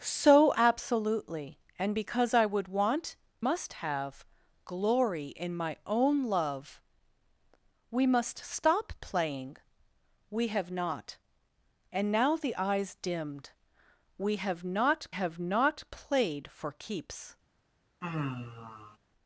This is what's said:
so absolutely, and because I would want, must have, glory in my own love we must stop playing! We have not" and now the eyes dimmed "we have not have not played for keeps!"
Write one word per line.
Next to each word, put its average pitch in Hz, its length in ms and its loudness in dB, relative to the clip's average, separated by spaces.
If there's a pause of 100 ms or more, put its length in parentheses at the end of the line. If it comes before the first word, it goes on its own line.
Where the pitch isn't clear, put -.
so 294 540 8
absolutely, 220 1040 0 (180)
and 202 180 0
because 226 380 0
I 226 120 6
would 196 220 -2
want, 202 480 0 (260)
must 269 320 -2
have, 139 500 -4 (400)
glory 196 640 0
in 175 260 -6
my 175 220 -4 (100)
own 269 380 4
love 156 560 -2 (1080)
we 254 180 2
must 240 300 0
stop - 600 0
playing! 143 560 -4 (720)
We 226 200 0
have 196 220 -2
not" 175 480 -4 (760)
and 202 180 0
now 254 260 2
the 294 200 -4
eyes 196 400 0
dimmed 156 540 -6 (680)
"we 208 180 0
have 180 280 -4
not 226 460 0
have 175 300 -4
not 220 500 0
played 180 640 -2
for - 200 -6
keeps!" - 640 -10 (1900)